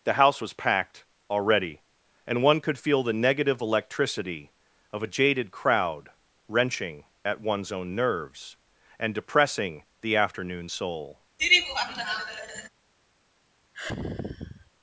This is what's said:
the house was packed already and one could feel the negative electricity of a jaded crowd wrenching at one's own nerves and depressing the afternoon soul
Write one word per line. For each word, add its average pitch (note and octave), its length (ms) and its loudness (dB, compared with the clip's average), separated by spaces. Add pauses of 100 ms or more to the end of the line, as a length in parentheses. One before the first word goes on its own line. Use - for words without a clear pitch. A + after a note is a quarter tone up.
the A2+ 100 2
house C#3 280 6
was A2 140 -6
packed - 540 0 (220)
already G2+ 540 2 (420)
and A#2+ 200 -2
one D3+ 160 6
could D3 180 -4
feel C#3 240 2
the A#2 100 0
negative C3 480 2
electricity G#2+ 920 -2 (400)
of G#2+ 100 -6
a G#2+ 60 -4
jaded C3 420 2
crowd F2+ 600 0 (380)
wrenching A2 580 -2 (180)
at G2+ 160 -2
one's G#2 320 -2
own F#2 240 -6
nerves F#2+ 600 -4 (440)
and A2+ 120 -2
depressing G2+ 720 0 (180)
the A2 140 0
afternoon F2+ 540 0
soul E2 520 -8 (3750)